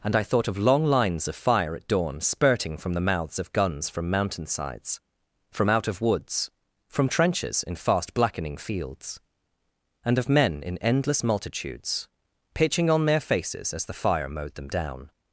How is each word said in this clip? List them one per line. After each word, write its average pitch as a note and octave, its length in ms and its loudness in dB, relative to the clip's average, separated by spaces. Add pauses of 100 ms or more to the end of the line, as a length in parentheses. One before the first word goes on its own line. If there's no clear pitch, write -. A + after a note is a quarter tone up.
And G#2+ 120 0
I G#2+ 80 4
thought A#2 240 2
of G2 100 -2
long C3 280 4
lines A2 420 2
of - 80 -6
fire F#2 400 0
at - 120 -14
dawn E2 340 0
spurting A#2 560 0
from F2+ 160 -4
the F2 140 0
mouths E2+ 300 -2
of - 160 -8
guns E2+ 340 0
from E2+ 220 -4
mountainsides, E2 920 -4 (520)
from G#2 180 2
out A2 180 2
of G2+ 140 -4
woods, - 480 0 (380)
from C3+ 200 2
trenches E3+ 560 0
in F2 120 -4
fast - 380 0
blackening E2 440 0
fields - 600 -8 (840)
and B2 140 4
of B2+ 100 0
men B2 360 2
in F2+ 160 -6
endless C3+ 440 0
multitudes F2+ 840 -4 (480)
pitching E3 340 2
on D#3+ 160 4
their D3+ 140 4
faces - 520 -4
as E2 140 -4
the - 80 -8
fire E2 340 0
mowed D2 280 -6
them C#2 120 -10
down. D2 440 -4 (220)